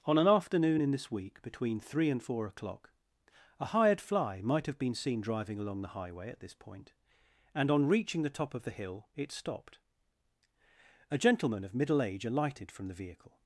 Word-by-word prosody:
On 155 +1 +5
an 160 +4 +7
afternoon 170 -6 +5
in 145 -2 +3
this 135 -2 -3
week 100 -2 -8
between 115 -3 -4
three 155 +7 +1
and 125 -5 -1
four 115 -2 -4
o'clock 95 - -11 0.7
a - - -3
hired 215 -1 +5
fly 105 - -1
might 155 +7 +1
have 145 -2 -4
been 125 -3 -1
seen 120 0 -2
driving 110 -1 -4
along 100 -1 -6
the 95 -1 -10
highway 90 -1 -9
at - - -13
this - - -15
point, - - -19 0.6
and 135 +2 +2
on 145 -1 +5
reaching 200 -3 +2
the 145 -1 -3
top 150 -4 -3
of 125 -3 -7
the 115 - -8
hill 100 +1 -10
it 140 -1 -6
stopped. - - -9 1.3
A - - 0
gentleman 170 - +3
of 95 - -13
middle 145 +1 +3
age 100 0 -5
alighted 135 -3 -2
from 95 -1 -10
the - - -9
vehicle. 90 -2 -14
125 Hz, 195 wpm, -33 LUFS, 105-155 Hz, 1.3 s, an